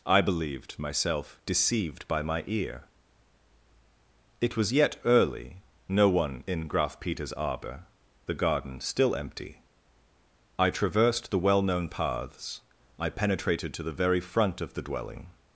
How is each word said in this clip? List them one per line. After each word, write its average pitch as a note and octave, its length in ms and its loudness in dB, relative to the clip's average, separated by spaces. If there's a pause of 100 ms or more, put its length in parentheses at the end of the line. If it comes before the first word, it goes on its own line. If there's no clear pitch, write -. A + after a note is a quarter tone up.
I G2 160 6
believed D#2+ 580 -2
myself D2+ 640 -4
deceived F2+ 600 -2
by D#2 160 0
my D#2+ 240 -2
ear. C#2+ 380 -4 (1500)
It A#2+ 180 0
was G#2+ 160 2
yet C#3+ 320 4
early, D#2+ 520 2 (300)
no G2+ 220 6
one D2+ 380 0
in E2 200 -2
Graf D2+ 320 -2
Peter's D2+ 340 -4
arbor, C2+ 480 -6 (440)
the F2 80 -4
garden C#2+ 460 0
still - 360 0
empty. - 480 -10 (920)
I F#2 140 4
traversed G#2+ 580 2
the F#2+ 100 2
well G2 220 4
known F2+ 260 0
paths. C2+ 760 -6 (380)
I - 100 -2
penetrated F2+ 680 0
to - 80 -8
the D#2 80 -4
very F2+ 300 2
front G2 400 0
of D#2+ 120 -8
the F2 80 -4
dwelling. A#1+ 460 -8 (280)